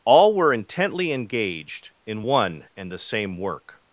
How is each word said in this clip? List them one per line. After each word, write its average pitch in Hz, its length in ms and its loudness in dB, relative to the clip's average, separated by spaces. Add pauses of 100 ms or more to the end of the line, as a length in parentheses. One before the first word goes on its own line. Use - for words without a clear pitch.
All 175 300 8
were 170 180 2
intently 175 600 -2
engaged 104 800 -6 (160)
in 110 160 -8
one 110 560 -2
and 92 140 -12
the 90 80 -10
same 101 380 -6
work. 90 560 -8